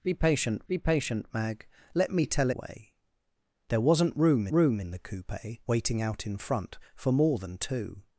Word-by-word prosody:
"Be 185 - +1
patient 140 - +1
be 185 - -1
patient, 140 -10 0
Mag; 110 -1 -4 0.3
let 185 +2 +2
me 170 -4 +2
tell 135 -4 +2
way." 110 -3 -7 0.7
There 115 -1 +2
wasn't 165 +4 +4
room 150 -10 +4
room 150 -11 +4
in 90 -3 -8
the 90 - -9
coupe 105 +4 -10
waiting 115 -1 +1
out 110 -3 -4
in 100 -1 -5
front - - -4 0.2
for 130 - -1
more 150 0 +4
than 90 -2 -10
two. 105 -3 -5
120 Hz, 175 wpm, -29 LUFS, 105-155 Hz, 0.7 s, wasn't